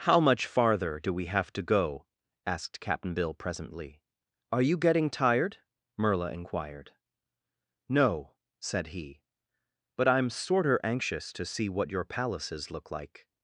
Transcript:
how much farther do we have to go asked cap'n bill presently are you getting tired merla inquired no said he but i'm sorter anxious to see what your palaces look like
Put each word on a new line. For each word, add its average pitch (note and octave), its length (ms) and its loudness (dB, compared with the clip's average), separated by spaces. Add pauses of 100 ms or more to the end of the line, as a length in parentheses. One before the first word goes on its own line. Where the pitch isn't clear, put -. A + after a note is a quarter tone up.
how E3+ 140 6
much C#3 280 4
farther F#2 520 2
do F#2 140 -2
we F2 140 -2
have F#2+ 260 0
to - 80 -4
go E2+ 460 2 (360)
asked - 360 -6
cap'n F2+ 340 -4
bill E2 220 -2
presently D#2 680 -10 (480)
are B2 120 0
you D#3 160 2
getting D#3+ 320 2
tired C3+ 480 0 (400)
merla F#2+ 340 0
inquired D#2 600 -8 (1000)
no A2+ 460 2 (260)
said E2+ 260 -4
he D2+ 320 -10 (760)
but B2+ 100 4
i'm B2+ 220 4
sorter E3+ 520 2
anxious A2 520 -4
to F#2 100 -6
see G#2+ 240 -4
what F#2 240 -2
your F#2 140 -2
palaces E2+ 680 -6
look D#2 180 -10
like D2+ 380 -10 (160)